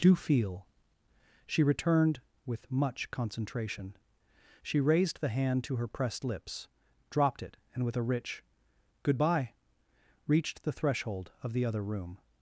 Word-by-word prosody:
"Do 185 Hz, +1 st, +10 dB
feel!" 105 Hz, -, +1 dB, 0.8 s
she -, -, +2 dB
returned 155 Hz, 0 st, +4 dB, 0.2 s
with 120 Hz, 0 st, -7 dB
much 135 Hz, 0 st, 0 dB
concentration. 110 Hz, -3 st, -4 dB, 0.7 s
She 150 Hz, -, +1 dB
raised 160 Hz, +5 st, +4 dB
the -, -, +1 dB
hand 130 Hz, +2 st, +1 dB
to 135 Hz, -1 st, -2 dB
her 120 Hz, 0 st, -1 dB
pressed 125 Hz, +3 st, -3 dB
lips, 115 Hz, -7 st, -5 dB, 0.4 s
dropped 140 Hz, -3 st, +3 dB
it -, -, -11 dB, 0.2 s
and 125 Hz, -1 st, -1 dB
with 120 Hz, +1 st, -1 dB
a -, -, +2 dB
rich 120 Hz, 0 st, -2 dB, 0.6 s
"Good 140 Hz, -3 st, +2 dB
bye!" 150 Hz, -6 st, +2 dB, 0.7 s
reached 155 Hz, +2 st, +2 dB
the 150 Hz, -, -1 dB
threshold 110 Hz, -, -2 dB
of 125 Hz, -, -4 dB
the 125 Hz, +1 st, +1 dB
other 110 Hz, -3 st, -1 dB
room. 95 Hz, -3 st, -6 dB
125 Hz, 145 wpm, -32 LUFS, 110-145 Hz, 0.8 s, Do